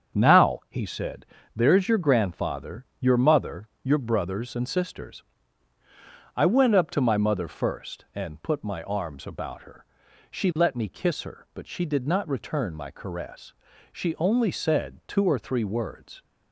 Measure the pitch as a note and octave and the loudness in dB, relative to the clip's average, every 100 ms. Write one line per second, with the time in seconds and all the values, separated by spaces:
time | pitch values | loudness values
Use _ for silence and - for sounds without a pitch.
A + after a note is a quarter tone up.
0 | _ G2 B2 F3+ G2 B1+ _ A#2+ G#2 - | _ 2 6 8 6 0 _ -6 -6 -6
1 | F2 C#2 - - _ - A#2+ F#3+ F#3+ A3 | -6 -8 -18 -20 _ 2 4 4 4 0
2 | D3 B2 G2 - E2+ C#2+ D2+ G2 - _ | 4 4 2 -2 -4 -4 -8 -12 -14 _
3 | B2+ B2 C3+ D#3 D2 D#2 G#2+ _ C3 D3 | 2 4 4 4 2 -10 -14 _ 0 0
4 | A#2 A2 F2+ G2 B2 A#2+ B2 F3+ F3+ - | 2 0 0 -4 -4 -6 -2 -2 -4 -10
5 | - - _ _ _ _ _ _ _ - | -14 -16 _ _ _ _ _ _ _ -20
6 | - - - - D#3+ B3 B3+ G#3 E3 D3+ | -20 -20 -12 0 2 4 4 4 2 0
7 | B2 G#2 G#2 G2 E2 - A2+ C#2 - - | 2 2 2 0 -4 -2 -4 -4 -12 -18
8 | _ G2+ F2+ D#2 - D3+ G#2 F2 F2+ G2+ | _ -8 -8 -8 -6 -4 -4 -8 -4 -4
9 | E2+ C#2+ - D2+ C#2+ - - - _ _ | -6 -8 -12 -8 -8 -10 -16 -20 _ _
10 | _ _ _ - F#3+ D#3+ E3 B2 A2 - | _ _ _ -2 -2 0 -2 0 -6 -2
11 | - - - - _ - E2 - E3+ C#3+ | -4 -4 -10 -14 _ -16 -12 -6 -2 -2
12 | B2+ F#3 E3+ C3+ - D3+ G#2 D#2 C#2+ - | 0 -2 -2 -6 -4 -4 -4 -6 -10 -10
13 | G2 F2 C#2+ - - _ _ - _ - | -8 -6 -8 -12 -20 _ _ -20 _ -4
14 | E3+ D#3 F3 A#3+ A3+ - - D3 C#2 - | -4 0 0 2 0 -2 0 0 -2 -12
15 | - - G3 C3+ - B2+ G#2 A2+ F#2 B1+ | -2 0 2 0 0 -2 0 -2 -4 -8
16 | - - _ _ _ | -20 -20 _ _ _